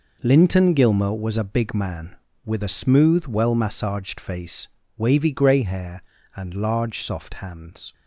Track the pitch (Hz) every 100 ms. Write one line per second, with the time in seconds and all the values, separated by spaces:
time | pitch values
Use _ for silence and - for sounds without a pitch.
0 | _ _ 120 143 175 185 185 147 120 101
1 | 101 110 110 107 101 123 113 104 98 85
2 | 85 - _ _ 110 110 101 - - 135
3 | 156 170 139 107 117 117 107 - 104 101
4 | 95 - - 90 85 - - _ _ -
5 | 113 143 156 135 139 139 98 95 90 90
6 | - _ _ - 92 95 107 113 117 -
7 | - 92 - - 95 85 82 - - _